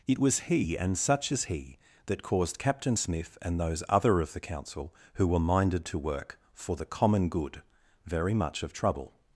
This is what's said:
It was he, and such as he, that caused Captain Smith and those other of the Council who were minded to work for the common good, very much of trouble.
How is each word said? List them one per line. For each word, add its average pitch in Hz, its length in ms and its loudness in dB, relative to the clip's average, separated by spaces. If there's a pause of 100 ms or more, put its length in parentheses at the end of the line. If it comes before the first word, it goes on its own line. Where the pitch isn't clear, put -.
It 131 120 2
was 135 220 4
he, 98 360 0
and 92 200 0
such - 340 0
as 139 140 -2
he, 69 340 -6 (280)
that - 180 -2
caused 90 340 0
Captain 131 400 0
Smith 82 460 -4
and 87 180 -2
those 82 300 -2
other 101 320 4
of 78 120 -4
the - 60 -10
Council 73 540 -10 (220)
who 95 120 2
were 85 120 4
minded 90 460 2
to - 140 -6
work 71 400 -6 (140)
for - 220 -6
the 80 100 -8
common 104 440 2
good, 78 320 -4 (440)
very 85 280 0
much 92 300 -2
of 80 100 -8
trouble. 73 400 -2 (240)